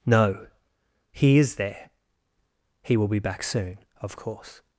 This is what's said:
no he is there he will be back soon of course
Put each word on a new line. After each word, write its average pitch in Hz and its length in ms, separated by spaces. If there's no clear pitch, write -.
no 110 420
he 139 260
is 147 180
there 98 360
he 120 160
will 107 100
be 104 120
back 98 240
soon 95 360
of 104 140
course - 460